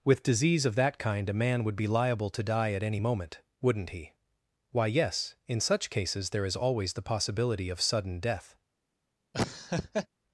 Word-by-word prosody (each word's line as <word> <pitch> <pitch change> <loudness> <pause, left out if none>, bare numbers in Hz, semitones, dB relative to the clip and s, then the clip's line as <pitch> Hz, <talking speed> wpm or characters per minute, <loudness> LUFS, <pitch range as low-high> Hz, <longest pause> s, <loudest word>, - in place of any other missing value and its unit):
With 135 -2 +5
disease 145 +4 +4
of 130 - +2
that 135 +2 +3
kind 105 -3 -2
a - - 0
man 120 +3 +2
would 110 -1 -2
be 110 +1 -1
liable 115 -2 +1
to 115 - -3
die 110 0 +1
at 100 - -2
any 110 -1 -1
moment, 100 -6 -2 0.2
wouldn't 105 -9 +1
he?"" 85 -5 -12 0.6
Why, 115 -3 +2
yes, 105 - +1
in 120 -3 -2
such 200 - +2
cases 95 -1 -2
there 100 -1 -1
is 95 - -1
always 115 -8 0
the - - -7
possibility 110 -1 -1
of 90 +1 -6
sudden 95 -7 +1
death." 115 -6 -3
110 Hz, 175 wpm, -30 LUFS, 100-120 Hz, 0.6 s, With